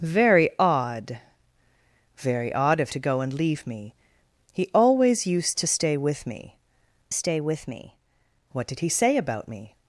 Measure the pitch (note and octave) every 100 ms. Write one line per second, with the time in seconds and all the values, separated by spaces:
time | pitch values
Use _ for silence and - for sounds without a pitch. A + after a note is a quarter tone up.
0 | E3 F#3 A#3+ F3+ D#3+ - F#3 C#3+ B2 A#2
1 | - A#2 _ _ _ _ _ _ _ _
2 | _ - C3 B2 A#2+ - C#3 D#3+ C3+ C#3+
3 | C#3+ C3 C3 C#3 D#3+ D3+ - A2 G#2 _
4 | _ _ _ _ _ - F#3 A3 A#3+ C4
5 | B3+ A#3 F#3 F3 E3 - E3+ - D#3+ D3
6 | C#3+ D3 - G#2+ - _ _ _ _ _
7 | _ - - D#3+ D3+ D#3 - A#2+ - _
8 | _ _ _ _ _ C3+ A#2 C3 E3+ -
9 | A#3+ C#4+ D3 A2 - G#2+ G#2+ _